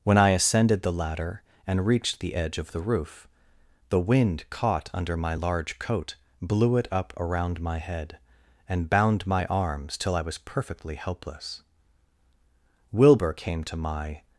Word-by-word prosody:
When 105 0 +6
I 100 -1 +9
ascended 110 +3 +5
the 90 - -1
ladder 85 0 -5 0.2
and 95 0 0
reached 120 +1 +1
the 90 -1 -5
edge 80 -2 -3
of 80 - -7
the 85 - -5
roof, 80 - -3 0.6
the 95 - +3
wind 110 -3 +2
caught - - -1
under 85 -2 -3
my 80 -1 -3
large 85 0 -3
coat, - - -4 0.3
blew 115 +6 +3
it 120 - 0
up 95 -1 -3
around 85 0 -3
my 85 -1 -4
head 80 -2 -9 0.5
and 85 -3 -3
bound 105 -1 +3
my 95 -2 +1
arms 80 -6 -3
till 90 -3 -1
I 85 - 0
was 80 -1 -7
perfectly 80 -1 -7
helpless. 75 - -9 1.3
Wilbur 130 - +8
came 80 -3 -6
to 80 - -7
my 75 -1 -6
90 Hz, 160 wpm, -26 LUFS, 80-95 Hz, 1.3 s, I